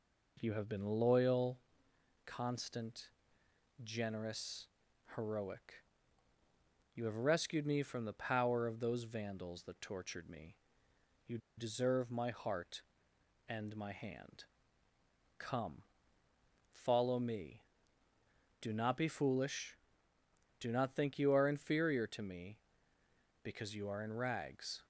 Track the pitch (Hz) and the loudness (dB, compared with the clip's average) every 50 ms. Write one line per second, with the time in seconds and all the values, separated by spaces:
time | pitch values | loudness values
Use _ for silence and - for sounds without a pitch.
0 | _ _ _ _ _ _ _ - - 113 104 110 101 110 117 98 98 104 107 110 | _ _ _ _ _ _ _ -4 -4 -2 -2 -2 -2 -2 -2 -2 0 0 2 4
1 | 117 120 123 123 127 127 127 123 123 127 127 - _ _ _ _ _ _ _ _ | 6 8 8 8 6 6 4 4 2 0 -2 -6 _ _ _ _ _ _ _ _
2 | _ _ _ _ _ - - - 123 120 127 120 - - - 120 113 113 - - | _ _ _ _ _ -12 -6 -4 -2 -2 -2 -4 -6 -6 -6 -6 -6 -6 -10 -12
3 | - - _ _ _ _ _ _ _ _ _ _ _ _ _ - 120 107 110 117 | -16 -18 _ _ _ _ _ _ _ _ _ _ _ _ _ -14 -12 -6 -2 0
4 | 117 113 110 110 110 110 110 - - - - - - _ _ _ _ _ _ _ | 0 0 -2 -2 -4 -4 -4 -4 -6 -8 -8 -10 -14 _ _ _ _ _ _ _
5 | _ - - - 113 107 - 107 101 92 92 - _ - - - _ _ _ _ | _ -8 -6 -4 -2 -2 -2 -2 -2 -4 -6 -10 _ -20 -20 -20 _ _ _ _
6 | _ _ _ _ _ _ _ _ _ _ _ _ _ _ _ _ _ _ _ 117 | _ _ _ _ _ _ _ _ _ _ _ _ _ _ _ _ _ _ _ -4
7 | 117 113 107 110 120 143 165 165 - - - 156 147 147 147 143 139 - - 123 | -4 -2 -2 0 2 2 2 2 2 -2 -2 -2 0 2 0 0 0 -2 -4 -4
8 | 117 107 - - - - 131 127 123 123 123 120 117 117 113 113 120 117 120 123 | -4 -4 -6 -6 -2 2 2 4 4 4 4 2 2 0 -2 0 0 0 0 0
9 | 117 113 117 110 104 101 98 90 92 87 87 85 - - 87 _ - - 104 92 | -4 -4 -6 -6 -4 -4 -6 -6 -8 -8 -8 -8 -10 -12 -12 _ -8 -6 -6 -6
10 | 90 - - 90 85 82 85 78 78 85 - _ _ _ _ _ _ _ _ _ | -6 -6 -10 -10 -10 -12 -14 -14 -14 -16 -18 _ _ _ _ _ _ _ _ _
11 | _ _ _ _ _ - 120 113 _ _ _ - 117 110 107 - 123 127 127 127 | _ _ _ _ _ -8 -8 -8 _ _ _ -8 -8 -6 -2 2 2 4 4 4
12 | 127 120 120 120 120 123 107 - - 113 101 90 85 _ - - - _ _ _ | 2 0 -2 -2 -2 -2 -4 -4 -4 -2 -2 -2 -4 _ -12 -14 -14 _ _ _
13 | _ _ _ _ _ _ _ _ _ - 117 110 107 107 107 107 104 101 98 - | _ _ _ _ _ _ _ _ _ -6 -6 -4 -4 -6 -6 -6 -8 -8 -8 -8
14 | - 104 76 58 - - - - - _ _ _ _ _ _ _ _ _ _ _ | -10 -10 -10 -12 -16 -18 -18 -20 -20 _ _ _ _ _ _ _ _ _ _ _
15 | _ _ _ _ _ _ _ _ - - - 120 110 87 69 - - _ _ _ | _ _ _ _ _ _ _ _ -6 -2 -2 -2 -2 -4 -8 -10 -18 _ _ _
16 | _ _ _ _ _ _ _ _ _ _ _ _ _ _ _ - - - 120 120 | _ _ _ _ _ _ _ _ _ _ _ _ _ _ _ -2 4 6 6 8
17 | 123 127 127 123 123 117 113 104 82 67 - - - _ _ _ _ _ _ _ | 8 6 4 2 2 0 -2 -4 -6 -10 -12 -18 -20 _ _ _ _ _ _ _
18 | _ _ _ _ _ _ _ _ _ _ _ _ - 120 107 110 113 120 135 - | _ _ _ _ _ _ _ _ _ _ _ _ -4 -2 0 2 2 2 4 4
19 | 160 156 - - 147 135 131 131 131 143 - - - - - _ _ _ _ _ | 0 0 2 2 4 4 4 4 2 0 -2 -6 -8 -10 -14 _ _ _ _ _
20 | _ _ _ _ _ _ _ _ _ _ _ _ - 120 113 123 135 131 - - | _ _ _ _ _ _ _ _ _ _ _ _ -2 0 2 2 2 2 2 2
21 | 147 139 - - 143 139 139 139 139 143 147 143 - - 156 156 165 160 143 123 | 0 2 2 4 6 8 8 8 6 6 4 0 0 0 2 2 4 4 4 2
22 | 110 - - - 107 95 90 87 87 95 110 _ _ _ _ _ _ _ _ _ | 0 0 -2 -6 -6 -6 -6 -8 -10 -12 -14 _ _ _ _ _ _ _ _ _
23 | _ _ _ _ _ _ _ _ _ 110 - - 113 101 104 104 101 101 101 104 | _ _ _ _ _ _ _ _ _ -10 -6 -6 -6 -6 -4 -4 -4 -2 -2 -2
24 | 107 110 110 117 123 127 117 98 78 65 67 - - - - - - | -4 -4 -2 -2 0 0 0 -2 -4 -6 -10 -12 -10 -10 -10 -8 -10